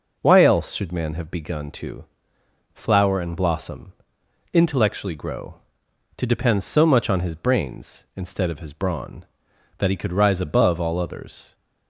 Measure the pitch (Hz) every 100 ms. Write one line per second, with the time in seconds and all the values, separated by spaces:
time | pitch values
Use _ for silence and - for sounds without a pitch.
0 | _ _ 135 190 147 92 - - 90 87
1 | 78 80 80 85 76 78 73 - 71 55
2 | - _ _ _ _ _ _ - - 101
3 | 101 95 87 85 90 82 - 67 90 _
4 | _ _ _ _ _ 170 170 139 107 -
5 | 98 78 80 60 50 - _ _ _ _
6 | _ - 117 117 127 104 - 151 160 127
7 | - 92 90 80 123 123 69 53 62 -
8 | _ - 87 - 90 78 78 - 95 80
9 | 50 80 - _ _ _ _ _ 95 95
10 | 95 90 104 92 80 120 107 82 82 87
11 | 87 - - - - _ _ _